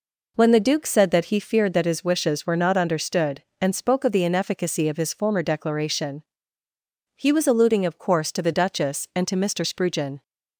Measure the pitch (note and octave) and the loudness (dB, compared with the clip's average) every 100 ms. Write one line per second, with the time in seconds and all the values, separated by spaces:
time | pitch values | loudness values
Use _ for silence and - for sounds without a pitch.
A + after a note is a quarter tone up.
0 | _ _ _ - A#3 A#3 G#3 D4+ - A3 | _ _ _ 2 4 6 4 0 0 2
1 | F#3+ F3 - G#3 - A3 G#3 F3 E3+ E3 | 4 2 0 -4 0 0 2 0 0 -2
2 | F3 F3+ E3+ D3+ - E3+ F3 G3 F3 D#3 | -2 -2 -2 -2 -2 0 0 0 0 -4
3 | - F#3 D3+ C#3 _ _ F#3+ - - C4+ | -2 -2 -2 -4 _ _ -2 -2 -2 0
4 | B3+ G3 F3 F3+ G3 G3 E3+ - D#3 D3+ | 2 0 0 -2 -2 -4 -4 -2 -2 -2
5 | D#3+ - G#3 G3+ D#3+ D#3 D#3+ D3+ D3+ - | -6 -2 -2 -2 -2 -4 -4 -4 -4 -4
6 | D3 C#3+ _ _ _ _ _ _ _ _ | -6 -8 _ _ _ _ _ _ _ _
7 | _ _ C#4 D4+ D4 A#3 A3+ G#3+ F3+ - | _ _ 0 2 2 4 4 4 0 -4
8 | - E3+ D#3 - E3+ D#3+ F#3 - C#3+ D3 | 0 0 0 -2 -2 0 -2 -2 -4 -4
9 | - F3+ F3+ F#3 G3 - E3 - F3+ E3+ | -6 -4 -2 -2 -2 -2 -6 -2 -4 -2
10 | C#3 C#3 _ _ _ | -6 -10 _ _ _